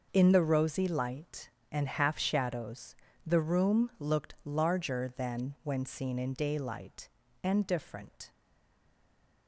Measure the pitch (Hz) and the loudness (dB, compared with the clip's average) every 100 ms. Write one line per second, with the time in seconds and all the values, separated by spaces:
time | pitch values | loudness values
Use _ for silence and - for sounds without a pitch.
0 | _ 196 180 190 160 156 156 - 185 160 | _ 6 8 6 6 4 2 0 0 0
1 | 123 135 165 - - _ _ 147 139 - | -2 -4 -12 -18 -18 _ _ -4 -2 0
2 | 147 - - 147 123 120 113 117 - - | 0 0 -2 0 0 -4 -8 -10 -16 -20
3 | - _ 160 165 156 180 196 214 240 - | -20 _ 0 0 2 2 4 2 0 -2
4 | 151 156 - - 147 147 160 185 160 127 | -2 -2 -2 -14 -4 0 0 0 -2 -4
5 | 127 123 127 120 127 143 147 135 131 - | -4 -4 -4 -2 -6 -6 -4 -4 -4 -4
6 | 131 123 127 131 147 147 127 107 95 - | -4 -2 -4 -2 -2 -2 -4 -8 -12 -18
7 | - _ _ _ 180 202 196 175 - 101 | -20 _ _ _ 0 0 2 -2 -2 -14
8 | 101 _ - _ _ _ _ _ _ _ | -14 _ -20 _ _ _ _ _ _ _
9 | _ _ _ _ | _ _ _ _